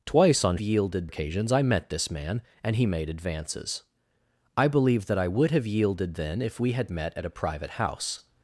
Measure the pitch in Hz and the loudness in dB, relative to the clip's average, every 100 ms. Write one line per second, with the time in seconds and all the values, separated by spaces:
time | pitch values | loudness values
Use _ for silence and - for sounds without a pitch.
0 | - 147 185 139 95 90 104 107 98 92 | 2 6 6 6 2 2 2 2 2 -2
1 | 82 - 76 90 113 127 135 98 - 82 | -6 -6 -4 -2 2 2 4 0 -2 -6
2 | - 78 76 113 - _ 110 110 117 82 | -4 -6 -4 -6 -8 _ -2 0 0 0
3 | 78 80 87 78 76 - - - _ _ | -4 -6 -6 -6 -8 -10 -8 -10 _ _
4 | _ _ _ _ _ - 147 143 131 117 | _ _ _ _ _ 0 2 4 4 2
5 | 98 98 90 101 160 156 110 107 104 95 | 0 0 0 2 2 2 0 2 2 2
6 | 90 80 78 95 117 - 123 123 117 85 | -4 -4 -4 -2 -4 -2 -2 -2 -4 -4
7 | 80 - 85 - - 78 78 - 107 - | -4 -6 -10 -4 -4 -4 -8 -4 -4 -4
8 | - - _ _ | -8 -10 _ _